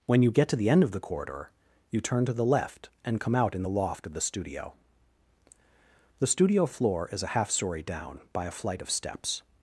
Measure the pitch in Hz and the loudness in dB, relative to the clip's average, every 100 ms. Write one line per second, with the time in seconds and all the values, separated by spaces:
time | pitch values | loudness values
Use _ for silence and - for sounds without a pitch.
0 | - 123 123 110 139 123 104 165 156 95 | 6 6 6 4 2 2 4 6 4 0
1 | - 80 69 69 71 _ _ _ _ 113 | -6 -8 -6 -10 -14 _ _ _ _ -4
2 | - 123 123 117 120 139 - - - _ | 0 0 0 0 2 2 0 -10 -20 _
3 | - 113 - 123 113 92 95 98 95 - | -4 -2 0 2 2 0 -2 0 -2 -4
4 | 90 80 - 98 76 69 - - _ _ | -10 -6 -6 -6 -8 -10 -12 -16 _ _
5 | _ _ _ _ _ _ _ _ _ _ | _ _ _ _ _ _ _ _ _ _
6 | _ _ 131 - 190 202 165 - 117 87 | _ _ -2 4 4 4 2 2 0 0
7 | 85 95 - 120 104 - 95 80 80 78 | -4 -6 -2 0 0 -2 -2 -4 -6 -8
8 | 69 67 - - 87 - 107 92 - - | -8 -14 -8 -6 -6 -6 -6 -6 -6 -6
9 | - - - - _ _ | -6 -8 -8 -8 _ _